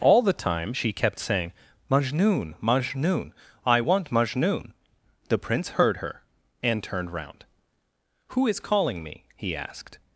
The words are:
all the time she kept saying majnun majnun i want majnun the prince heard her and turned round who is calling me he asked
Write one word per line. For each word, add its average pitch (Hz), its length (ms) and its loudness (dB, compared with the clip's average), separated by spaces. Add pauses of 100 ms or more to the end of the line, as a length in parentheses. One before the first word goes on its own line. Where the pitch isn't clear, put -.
all 202 220 6
the 208 100 2
time 85 400 -2
she 113 180 -2
kept - 280 0
saying 90 340 -2 (360)
majnun 139 680 0
majnun 131 720 0 (340)
i 120 160 4
want 160 320 0
majnun 120 640 0 (540)
the 113 100 2
prince - 340 -2
heard 110 260 2
her - 260 -10 (400)
and 113 200 0
turned 90 280 -4
round 78 340 -10 (840)
who 254 180 0
is 208 120 0
calling 143 440 0
me - 220 -12 (100)
he 90 200 -4
asked - 440 -12 (160)